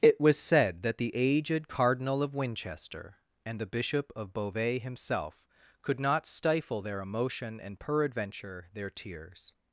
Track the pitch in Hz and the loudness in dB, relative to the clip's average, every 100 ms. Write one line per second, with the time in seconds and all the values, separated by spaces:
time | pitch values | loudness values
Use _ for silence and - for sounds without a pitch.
0 | 151 - 151 147 - 160 104 85 104 - | 8 8 6 6 6 6 4 0 -4 0
1 | 120 120 127 147 151 160 156 - 123 127 | -2 2 4 2 2 -4 -2 2 2 2
2 | 131 139 143 139 127 113 95 80 - 85 | 0 -2 -2 -2 -4 -4 -8 -10 -10 -12
3 | 87 - _ _ 110 113 104 117 - 147 | -14 -20 _ _ -10 -6 -4 -4 0 -2
4 | - - 101 110 104 104 113 123 123 123 | -2 -10 -8 -6 -4 -2 -2 -2 -6 -6
5 | - 113 78 - _ _ - _ - 127 | -2 -2 -4 -12 _ _ -20 _ -4 0
6 | 139 156 - - 160 160 - 110 101 98 | 2 0 0 0 2 0 0 -6 -4 -6
7 | 95 107 127 - 117 110 98 98 - 151 | -4 -2 -2 -4 -10 -10 -12 -10 -2 0
8 | 147 120 101 - 98 90 87 107 98 - | 0 -2 -6 -8 -12 -12 -12 -8 -8 -8
9 | 104 82 82 92 - _ _ | -10 -12 -12 -12 -14 _ _